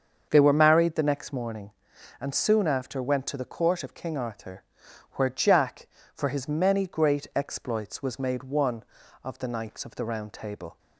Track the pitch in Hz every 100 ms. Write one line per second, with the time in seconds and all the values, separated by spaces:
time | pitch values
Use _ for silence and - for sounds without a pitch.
0 | _ _ _ 151 143 147 156 160 170 160
1 | 147 143 - 131 117 107 101 _ _ -
2 | - - 139 - - 214 180 131 127 135
3 | 127 143 131 127 123 - 170 180 - -
4 | 170 151 117 107 - 92 _ _ - -
5 | _ - 131 - - 175 127 - - _
6 | - - 139 139 131 151 185 196 190 -
7 | 156 143 - 139 139 - - 113 104 -
8 | 135 120 131 127 131 147 135 117 _ _
9 | - - 135 - 123 117 113 - 120 -
10 | 113 110 107 - 107 104 85 - _